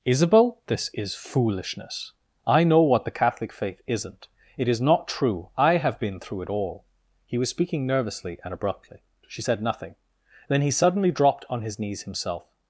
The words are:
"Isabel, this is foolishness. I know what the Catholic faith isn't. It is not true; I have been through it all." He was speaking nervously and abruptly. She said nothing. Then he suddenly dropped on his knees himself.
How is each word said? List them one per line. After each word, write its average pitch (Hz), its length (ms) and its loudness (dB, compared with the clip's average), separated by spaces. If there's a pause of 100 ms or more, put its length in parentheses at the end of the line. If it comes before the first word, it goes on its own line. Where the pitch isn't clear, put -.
"Isabel, 170 600 4
this - 300 -2
is 101 180 -6
foolishness. - 1000 -4 (340)
I 143 160 4
know 160 180 6
what 131 240 4
the 117 60 -4
Catholic - 420 -2
faith 95 320 -6
isn't. 104 420 -6 (280)
It 127 100 -2
is 117 140 0
not 147 280 2
true; 92 500 -2
I 156 180 4
have 139 240 -2
been 98 200 -4
through 95 220 -8
it - 80 -6
all." 101 360 -4 (400)
He - 100 -6
was 120 140 0
speaking 165 360 -2
nervously 113 560 -2
and 92 120 -8
abruptly. - 460 -6 (280)
She - 160 -12
said 113 220 -2
nothing. 107 340 -6 (540)
Then 143 100 2
he 143 100 2
suddenly 180 420 2
dropped 143 360 2
on 120 140 -6
his 107 180 -8
knees 101 220 -6
himself. 92 420 -8 (260)